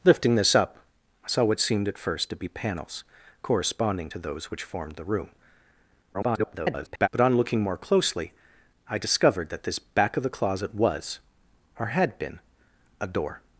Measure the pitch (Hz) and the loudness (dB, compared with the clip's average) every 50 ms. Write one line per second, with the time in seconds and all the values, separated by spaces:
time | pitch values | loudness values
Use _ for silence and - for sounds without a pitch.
0 | - 180 165 - - 123 117 110 98 - - 117 95 - - - _ _ _ _ | 8 8 6 8 6 4 4 4 4 4 4 4 4 2 -6 -20 _ _ _ _
1 | _ _ _ _ - - - 135 120 107 110 - - - 117 101 101 101 95 - | _ _ _ _ -8 -4 0 2 2 2 2 0 0 0 0 0 0 -2 -4 -4
2 | - - 82 80 - _ - - 92 87 _ - - 110 90 80 - - - - | -4 -4 -4 -4 -4 _ -6 -8 -8 -10 _ -4 -4 -4 -4 -4 -8 -10 -14 -16
3 | - _ - - - - _ _ - - 123 95 90 - - - 117 107 98 90 | -16 _ -20 -20 -20 -20 _ _ -2 0 0 2 2 -2 -2 0 0 0 0 -2
4 | 80 78 - 92 82 78 71 76 - - - - - - - 90 78 78 - - | -6 -8 -10 -8 -8 -6 -8 -8 -8 -10 -10 -12 -10 -10 -8 -8 -8 -8 -10 -12
5 | 80 90 107 95 71 - _ _ _ _ _ _ _ _ _ _ _ _ _ _ | -4 -2 -2 -2 -2 -6 _ _ _ _ _ _ _ _ _ _ _ _ _ _
6 | _ _ _ 95 104 123 113 104 107 - - 90 80 - 73 69 - - - - | _ _ _ -2 0 0 0 0 -2 -4 -4 -8 -8 -8 -8 -10 -10 -12 -4 -2
7 | 101 98 - 117 123 127 127 120 120 - 120 110 104 98 90 - - - 202 190 | -2 -2 2 2 4 4 4 2 2 2 0 0 0 0 -2 -6 -2 2 2 2
8 | - - - 90 82 - _ _ _ _ _ _ _ _ _ _ _ - 113 104 | 2 0 -2 -4 -6 -8 _ _ _ _ _ _ _ _ _ _ _ -6 -6 -4
9 | - 110 - - - 147 107 92 82 78 85 80 - 90 - - _ _ _ 110 | -2 -2 0 4 4 4 4 2 -6 -6 -8 -6 -6 -6 -6 -6 _ _ _ 2
10 | 101 104 - 156 123 131 - - 120 98 95 92 104 - - 101 113 101 78 71 | 2 2 0 -4 -4 -4 -2 -2 -2 0 0 -2 -4 -6 0 2 2 2 2 -2
11 | - - - - _ _ _ _ _ _ _ _ _ _ _ - 117 110 120 175 | -8 -10 -14 -14 _ _ _ _ _ _ _ _ _ _ _ -8 -6 -2 2 2
12 | 185 110 - _ 73 69 73 87 _ _ _ _ _ _ _ _ _ _ _ _ | 0 0 0 _ -8 -8 -8 -16 _ _ _ _ _ _ _ _ _ _ _ _
13 | 98 92 90 101 78 71 - - _ _ _ | -8 -2 -2 -2 -2 -2 -6 -10 _ _ _